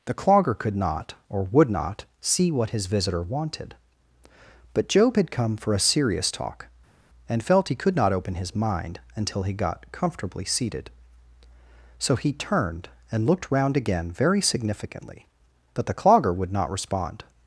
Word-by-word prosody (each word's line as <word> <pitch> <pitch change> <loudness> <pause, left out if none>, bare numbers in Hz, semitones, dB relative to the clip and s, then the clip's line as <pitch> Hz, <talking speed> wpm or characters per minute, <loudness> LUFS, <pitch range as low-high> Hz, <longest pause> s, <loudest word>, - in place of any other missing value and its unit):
The 125 - -3
Clogger 195 +4 +4
could 110 -3 -3
not, 90 -5 -3 0.2
or 100 -1 -3
would 125 +10 +5
not, 105 - -4 0.2
see 180 -2 +3
what 120 -7 -1
his 105 -5 -3
visitor 95 -3 -1
wanted. 150 - -6 1.0
But - - 0
Job 225 +5 +5
had 200 -7 +2
come 115 -3 -2
for 105 0 -2
a 100 - +1
serious 110 - +3
talk, - - -9 0.6
and 115 -1 -2
felt 190 +1 +4
he 140 - -2
could 195 +8 0
not 100 -1 +3
open 95 0 -3
his 90 +2 -7
mind 95 -7 -3 0.2
until 100 -1 -3
he 100 +1 -3
got 95 - -5
comfortably - - -5
seated. - - -2 1.1
So - - +2
he - - -1
turned 85 +1 -3 0.2
and 110 0 -1
looked 180 +2 +1
round 135 +1 +2
again 90 -10 -1
very 170 - +2
significantly, 110 - -3 0.5
but - - -4
the - - -3
Clogger 90 - +6
would 95 +1 -5
not 100 -1 -1
respond. 95 -1 -5
105 Hz, 165 wpm, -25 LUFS, 95-140 Hz, 1.1 s, Clogger